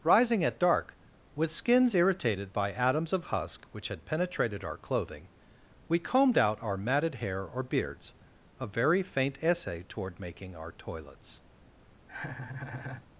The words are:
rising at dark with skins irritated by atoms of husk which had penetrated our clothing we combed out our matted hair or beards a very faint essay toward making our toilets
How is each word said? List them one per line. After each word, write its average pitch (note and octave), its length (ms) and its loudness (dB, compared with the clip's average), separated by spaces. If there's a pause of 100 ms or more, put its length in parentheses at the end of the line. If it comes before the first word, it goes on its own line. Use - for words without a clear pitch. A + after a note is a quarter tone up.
rising G#3+ 400 6
at B2 160 0
dark D3+ 400 2 (360)
with D#3 160 0
skins B3 440 4
irritated B2+ 580 2
by G2+ 200 0
atoms C3 400 2
of E3 140 -2
husk - 460 -2
which - 160 -10
had E2 180 -8
penetrated C3+ 580 -2
our D#2 140 -6
clothing D#2+ 500 -4 (600)
we E3+ 100 2
combed B3+ 400 4
out G#2+ 240 4
our G2+ 160 -2
matted C#3 380 0
hair G2 280 -4
or B2 180 -6
beards F#2+ 520 -4 (440)
a B2+ 80 -4
very C#3 360 2
faint C3+ 400 -2
essay G#2 400 0
toward F#2 380 -8
making F#2 360 -10
our E2 160 -10
toilets D2+ 680 -10 (1800)